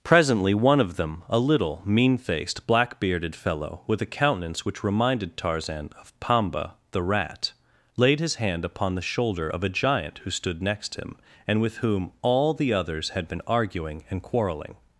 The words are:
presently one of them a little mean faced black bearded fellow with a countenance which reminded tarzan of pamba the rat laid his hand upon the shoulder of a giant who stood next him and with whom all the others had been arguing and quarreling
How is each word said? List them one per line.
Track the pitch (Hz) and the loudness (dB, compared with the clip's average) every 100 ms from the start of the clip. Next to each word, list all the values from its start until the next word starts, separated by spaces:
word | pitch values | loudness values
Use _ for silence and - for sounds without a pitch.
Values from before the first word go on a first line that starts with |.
presently | - 170 143 113 95 | 8 6 8 4 4
one | 104 123 143 | 4 6 6
of | 98 | 2
them | 85 80 82 - | 0 -4 -4 0
a | 113 | 0
little | 127 151 85 73 | 4 2 0 -2
mean | 98 107 127 127 | 2 4 4 2
faced | - 80 78 - - | 0 -4 -4 -6 2
black | 113 120 - | 2 2 0
bearded | 95 87 82 - | 0 0 -2 -4
fellow | 98 78 76 82 - | -4 -2 -6 -8 -4
with | 107 | -2
a | 110 | -4
countenance | - 143 101 82 80 | 0 0 0 -4 -4
which | 101 - | -6 -2
reminded | 104 104 123 127 92 - | 0 2 2 0 -4 -4
tarzan | 87 80 - 78 76 - | -4 -2 -4 -8 -10 -14
of | - _ | -20 _
pamba | - 120 95 76 82 - _ | 0 0 2 -4 -8 -12 _
the | 95 | -4
rat | 87 104 76 - - _ _ _ _ - | 0 -2 -2 -6 -8 _ _ _ _ 2
laid | 127 147 | 2 2
his | 165 - | -2 -2
hand | 107 85 | -2 -2
upon | 85 - 98 | -6 -2 -2
the | 92 | -2
shoulder | - - 120 90 80 | -4 -2 -2 -2 -4
of | 87 | -2
a | 95 | -2
giant | 95 131 135 76 - | 0 0 0 -4 -10
who | 95 | -8
stood | - 95 82 | -4 -4 -2
next | 95 104 - - | -4 -4 -6 -10
him | - - _ - - | -10 -14 _ -12 -2
and | 107 | 0
with | 110 - | 0 0
whom | 117 101 90 _ | 0 0 -2 _
all | 123 127 151 | 0 2 2
the | 156 143 | 0 0
others | 101 85 78 - | 0 -2 -4 -4
had | 95 82 | -6 -6
been | 85 - | -8 -2
arguing | 117 107 87 80 78 - | 0 0 -4 -6 -10 -8
and | 95 | -8
quarreling | - 120 101 76 - - _ | -2 -2 -2 -4 -10 -16 _